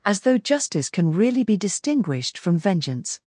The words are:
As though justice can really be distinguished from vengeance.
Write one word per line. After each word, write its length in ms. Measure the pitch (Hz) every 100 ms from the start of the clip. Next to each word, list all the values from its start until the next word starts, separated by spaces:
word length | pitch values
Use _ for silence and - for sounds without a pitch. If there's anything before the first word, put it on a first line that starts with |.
As 180 | 208 202
though 180 | 254 254
justice 500 | - 285 - 160 135
can 220 | - 165
really 320 | 165 233 254
be 160 | 220 208
distinguished 800 | 202 - 294 294 165 131 127 -
from 200 | 180 170
vengeance. 640 | 202 175 139 123 - - _